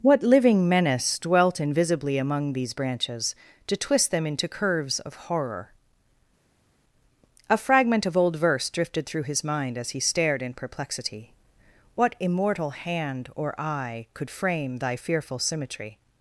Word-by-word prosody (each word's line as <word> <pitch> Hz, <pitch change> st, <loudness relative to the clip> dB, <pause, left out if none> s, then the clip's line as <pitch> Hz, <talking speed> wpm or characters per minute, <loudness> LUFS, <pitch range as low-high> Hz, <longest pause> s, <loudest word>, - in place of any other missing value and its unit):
What 275 Hz, 0 st, +6 dB
living 240 Hz, -6 st, +6 dB
menace 135 Hz, -8 st, +3 dB
dwelt 180 Hz, +1 st, +4 dB
invisibly 145 Hz, -2 st, 0 dB
among 145 Hz, +1 st, -2 dB
these 125 Hz, -3 st, -4 dB
branches 120 Hz, -3 st, -2 dB, 0.3 s
to 200 Hz, -, 0 dB
twist 275 Hz, +6 st, +3 dB
them 170 Hz, -3 st, 0 dB
into 150 Hz, +3 st, -2 dB
curves 165 Hz, -10 st, -1 dB
of 145 Hz, -, -15 dB
horror? 145 Hz, -10 st, -4 dB, 1.8 s
A 220 Hz, -, +6 dB
fragment 235 Hz, -2 st, +4 dB
of 185 Hz, -1 st, -3 dB
old 175 Hz, -2 st, +4 dB
verse 155 Hz, -5 st, +2 dB
drifted 165 Hz, -4 st, -3 dB
through 155 Hz, +3 st, -4 dB
his 145 Hz, 0 st, -1 dB
mind 145 Hz, -5 st, -3 dB
as 120 Hz, -1 st, -5 dB
he 135 Hz, -, -8 dB
stared 150 Hz, 0 st, +2 dB
in 125 Hz, -1 st, -7 dB
perplexity: 125 Hz, -4 st, -8 dB, 0.6 s
What 240 Hz, 0 st, +2 dB
immortal 185 Hz, -3 st, -1 dB
hand 140 Hz, -5 st, -5 dB
or 150 Hz, -1 st, -4 dB
eye 125 Hz, -7 st, -5 dB
Could 145 Hz, -5 st, -8 dB
frame 150 Hz, -10 st, -3 dB
thy 125 Hz, -2 st, -3 dB
fearful 140 Hz, -1 st, -4 dB
symmetry? 120 Hz, -9 st, -4 dB
150 Hz, 145 wpm, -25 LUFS, 130-180 Hz, 1.8 s, What